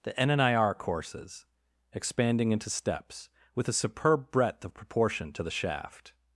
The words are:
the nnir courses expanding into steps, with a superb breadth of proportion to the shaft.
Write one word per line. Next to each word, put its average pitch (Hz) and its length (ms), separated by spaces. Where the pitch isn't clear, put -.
the - 100
nnir 127 640
courses 80 680
expanding 117 580
into 110 180
steps, - 600
with - 140
a - 60
superb 147 580
breadth 123 320
of 92 100
proportion 104 600
to - 100
the 82 80
shaft. - 640